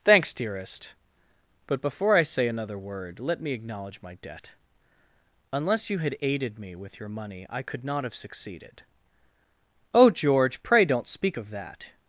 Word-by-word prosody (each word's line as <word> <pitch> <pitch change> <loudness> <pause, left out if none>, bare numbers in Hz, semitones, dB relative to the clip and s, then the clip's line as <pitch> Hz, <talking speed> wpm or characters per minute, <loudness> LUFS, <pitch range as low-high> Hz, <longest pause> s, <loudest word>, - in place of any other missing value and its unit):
"Thanks, 205 -6 +8
dearest. 100 -6 -6 0.7
But 135 -2 -2
before 190 +10 +2
I 170 - +7
say 130 -5 +1
another 110 -3 -5
word, 95 -2 -10
let 160 +8 -3
me 150 -3 -5
acknowledge 110 -5 -9
my 90 0 -15
debt. - - -15 1.0
Unless 200 +12 0
you 200 -2 -2
had 145 -4 -3
aided 135 -5 -2
me 95 -5 -13
with 95 +2 -15
your 105 - -11
money, 105 -3 -10
I 125 +2 -5
could 130 -1 -9
not 140 0 -3
have 125 -4 -7
succeeded." - - -8 1.1
"Oh, 245 +1 +11
George! 135 - +2
pray 235 -4 +7
don't 130 -7 -1
speak 195 -6 -2
of 110 -3 -9
that!" 100 -4 -11
125 Hz, 165 wpm, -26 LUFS, 105-150 Hz, 1.1 s, Oh